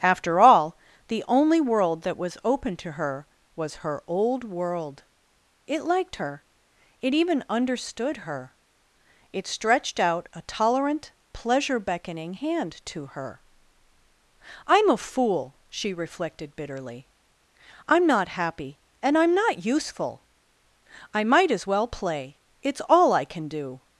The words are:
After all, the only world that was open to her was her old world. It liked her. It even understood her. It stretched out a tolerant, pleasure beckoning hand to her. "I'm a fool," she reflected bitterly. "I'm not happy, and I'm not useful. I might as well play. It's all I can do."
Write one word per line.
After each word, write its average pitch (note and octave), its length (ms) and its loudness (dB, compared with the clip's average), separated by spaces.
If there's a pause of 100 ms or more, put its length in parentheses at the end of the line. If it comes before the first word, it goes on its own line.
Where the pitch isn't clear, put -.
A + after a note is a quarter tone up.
After F3+ 380 2
all, F#3+ 380 8 (320)
the A3 180 -4
only D#4 340 4
world G3 420 0
that F3+ 140 -4
was F3 260 -6
open A#3+ 340 -2
to E3+ 160 -12
her C#3+ 340 -6 (280)
was D#3 220 -6
her D3+ 300 -6
old A#3 360 -2
world. F3 600 -6 (640)
It C#4 160 -4
liked F4+ 340 -2
her. C#3+ 300 -8 (560)
It C4 140 -2
even E4 340 0
understood B3 680 -4
her. C#3 360 -10 (760)
It F#3 140 -8
stretched - 540 0
out F3 320 0
a E3 100 -14
tolerant, C4+ 720 0 (200)
pleasure B3+ 480 0
beckoning F3 540 -6
hand C4+ 540 -6
to D3 200 -10
her. C3 360 -12 (1200)
"I'm F#4+ 240 6
a A#3+ 80 4
fool," F3+ 580 -2 (140)
she G3 240 -6
reflected D#3+ 600 -8
bitterly. C3+ 520 -12 (800)
"I'm F4 180 6
not G#3+ 300 2
happy, E3 420 -6 (240)
and C#4+ 140 2
I'm E4+ 180 4
not G4 300 0
useful. F#3 640 -4 (880)
I G#3+ 100 0
might D#4 260 4
as G#3 160 -2
well G3+ 220 0
play. D3 480 -6 (260)
It's C#4 280 -4
all D#4+ 240 8
I C#3+ 100 2
can D#3 240 -8
do." C#3 320 -8 (200)